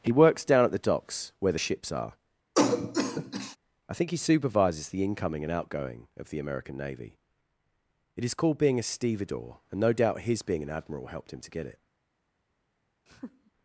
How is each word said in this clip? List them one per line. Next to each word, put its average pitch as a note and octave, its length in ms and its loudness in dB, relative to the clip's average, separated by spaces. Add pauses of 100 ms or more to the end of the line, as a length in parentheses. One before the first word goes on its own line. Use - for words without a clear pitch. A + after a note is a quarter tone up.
He A#2 80 2
works D#3 340 6
down B2+ 200 6
at D#2+ 60 0
the F2+ 80 -2
docks - 600 -2
where F#2+ 140 2
the D#2+ 60 0
ships - 340 -4
are. B1 220 -6 (1800)
I - 40 -6
think E3+ 160 -2
he F3 60 -2
supervises G#2 720 2
the F#2+ 160 -2
incoming F2 400 -2
and D#2+ 80 -4
outgoing C2+ 640 -6
of - 140 -14
the D2+ 100 -6
American C#2 380 -8
navy. C2+ 400 -10 (960)
It - 80 -4
is A#2+ 100 -4
called D#3+ 240 0
being C3+ 220 4
a A2 40 -4
stevedore, F#2+ 720 -4 (120)
and F#2 100 -4
no A2+ 120 4
doubt A2+ 300 0
his A2+ 200 -2
being E2 200 -2
an C#2+ 80 -8
Admiral D2+ 380 -8
helped - 260 -12
him B1+ 80 -14
to - 80 -18
get D#2+ 160 -10
it. - 140 -16 (1900)